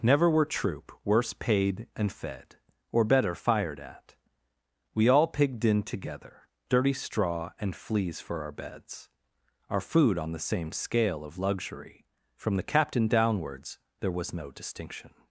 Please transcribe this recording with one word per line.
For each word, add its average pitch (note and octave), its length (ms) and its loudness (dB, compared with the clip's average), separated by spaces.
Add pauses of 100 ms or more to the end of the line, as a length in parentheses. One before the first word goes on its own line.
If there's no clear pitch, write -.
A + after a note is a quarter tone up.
Never D3 260 6
were D#3 160 4
troop - 460 -4 (140)
worse A2 280 2
paid G2 600 0
and G#2 160 -2
fed, - 440 -12 (360)
or A#2 120 2
better A2 320 2
fired F2+ 440 -2
at. - 360 -16 (800)
We A2 120 4
all C#3+ 200 6
pigged C3+ 360 0
in G#2 200 4
together; - 640 -10 (220)
dirty C3 240 4
straw E2+ 680 -2
and F#2+ 160 -2
fleas F#2+ 440 -2
for E2 220 -6
our D2+ 100 -8
beds; - 580 -14 (600)
our G2+ 120 2
food B2+ 360 4
on D#2+ 140 -4
the E2 80 -6
same D#2+ 320 -2
scale F#2+ 520 -2
of D2+ 140 -10
luxury; F#2 680 -6 (300)
from G2+ 200 -2
the F#2+ 80 0
captain C3 440 2
downwards G#2+ 680 0 (220)
there G2 120 -2
was F2 220 -4
no D#2 160 -8
distinction. - 640 -12 (160)